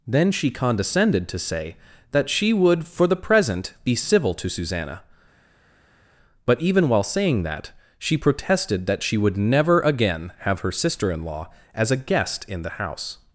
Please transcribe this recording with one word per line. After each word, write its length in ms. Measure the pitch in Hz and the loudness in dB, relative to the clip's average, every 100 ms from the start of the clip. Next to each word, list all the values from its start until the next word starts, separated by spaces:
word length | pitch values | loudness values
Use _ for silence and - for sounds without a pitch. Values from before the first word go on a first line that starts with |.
| - | 0
Then 240 | 127 185 | 2 2
she 200 | 190 139 | 2 -2
condescended 760 | - 127 110 95 175 220 107 90 | 0 0 0 0 2 2 2 -2
to 120 | 90 | -8
say 360 | - 82 80 - - - _ | -6 -6 -8 -14 -20 -20 _
that 180 | 143 139 | -2 0
she 240 | - 208 | -2 0
would 340 | 220 180 170 156 | 4 4 4 -2
for 200 | - 175 | 0 2
the 80 | |
present 600 | 180 - 220 139 90 - - | 2 4 4 4 -2 -6 -6
be 120 | - | -4
civil 380 | 120 - 208 120 | -2 2 2 2
to 140 | 85 92 | -2 -6
Susanna, 540 | - 85 87 76 - - _ _ _ _ _ _ _ _ _ _ _ _ _ | -6 -4 -4 -6 -12 -18 _ _ _ _ _ _ _ _ _ _ _ _ _
but 160 | - 123 | 0 2
even 280 | 170 190 156 | 4 4 4
while 160 | 107 | 2
saying 380 | 98 196 196 117 | 2 -2 0 0
that 280 | 82 76 - - _ _ | -2 -8 -12 -20 _ _
she 200 | - 156 | -4 2
protested 680 | 147 135 - 185 - 95 92 | 2 0 0 -2 0 -4 -2
that 160 | 104 | -2
she 140 | - 110 | 0 2
would 200 | 104 95 | 2 2
never 440 | 104 135 156 175 | 2 2 4 2
again 520 | 156 135 104 82 87 - | 2 2 0 0 -8 -6
have 200 | 98 98 | -4 -2
her 120 | 92 | -4
sister 380 | - 170 - 98 | -2 -4 -2 -2
in 120 | 80 | -2
law 280 | 80 78 85 - _ | -6 -10 -12 -18 _
as 160 | - 110 | -4 0
a 60 | 131 | 0
guest 520 | - 180 95 - - | 0 -2 -2 -8 -8
in 140 | 92 | -8
the 140 | 82 - | -8 -8
house. 440 | 92 - - - _ | -8 -8 -12 -14 _